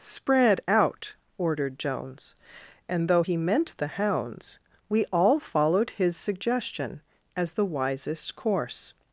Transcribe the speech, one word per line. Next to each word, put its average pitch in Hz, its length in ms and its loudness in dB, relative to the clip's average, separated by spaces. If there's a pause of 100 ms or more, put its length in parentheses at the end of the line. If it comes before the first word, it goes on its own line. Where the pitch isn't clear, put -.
"Spread 254 640 2
out," 190 460 0 (240)
ordered 147 400 -2
Jones, 131 560 -6 (560)
and 170 180 0
though 175 140 4
he 170 180 2
meant 202 420 0
the 147 100 -2
hounds, 160 720 -4 (280)
we 214 180 2
all 202 340 4
followed 170 500 2
his 175 260 0
suggestion, 190 840 -4 (340)
as 175 200 -4
the 208 120 0
wisest 139 720 -4
course. - 580 -2 (180)